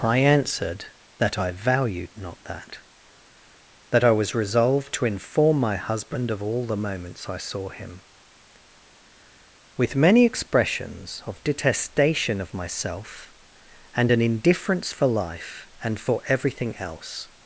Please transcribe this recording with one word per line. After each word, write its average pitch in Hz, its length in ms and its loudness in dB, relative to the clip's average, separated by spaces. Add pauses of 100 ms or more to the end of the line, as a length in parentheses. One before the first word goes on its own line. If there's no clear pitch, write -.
I 117 140 4
answered, 131 680 2 (340)
that 110 180 0
I 92 140 -2
valued 101 640 -2
not 92 280 -12
that; - 340 -12 (1120)
that 120 120 6
I 120 80 8
was 107 220 2
resolved 120 600 2
to - 120 -2
inform 147 540 2
my 110 160 2
husband 113 560 -4
of 101 100 -4
all 113 240 -2
the 113 120 -2
moments 95 520 -6
I 92 80 -6
saw 95 320 -8
him; 92 320 -14 (1800)
with 127 180 0
many 196 300 8
expressions 92 1040 0
of - 160 -10
detestation 143 1000 0
of 92 140 -8
myself 90 760 -8 (640)
and 120 160 4
an 117 100 6
indifference 170 720 2
for 143 140 2
life 90 600 -4 (160)
and 110 160 -2
for 117 280 0
everything 127 500 -2
else. - 520 -10 (160)